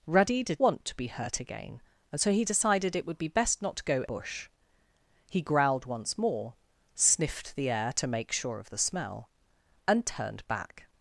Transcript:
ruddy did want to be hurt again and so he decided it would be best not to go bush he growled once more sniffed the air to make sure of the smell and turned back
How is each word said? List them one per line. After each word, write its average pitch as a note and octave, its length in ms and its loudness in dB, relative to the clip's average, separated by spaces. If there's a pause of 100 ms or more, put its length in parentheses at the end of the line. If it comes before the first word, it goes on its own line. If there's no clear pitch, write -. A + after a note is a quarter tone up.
ruddy G3 360 4
did F3+ 200 0
want A#3 260 4
to - 100 -8
be B2 120 -4
hurt - 320 -6
again G#2+ 420 -10 (300)
and D3 80 -4
so G#3 120 4
he G#3+ 140 4
decided F#3+ 500 2
it F3 100 -2
would E3+ 140 -6
be D#3+ 80 -2
best A3+ 340 2
not G3 160 -4
to - 60 -8
go C3 220 0
bush - 440 -8 (800)
he F#3 140 0
growled C#3 440 2
once A#2 320 -6
more B2 360 -2 (400)
sniffed - 600 0
the C3+ 140 0
air A2+ 240 0
to - 140 -2
make A#2 240 -2
sure A2+ 280 -4
of - 100 -16
the G#2 80 -8
smell A2+ 520 -4 (580)
and A3+ 180 4
turned - 420 -6
back - 400 -6 (140)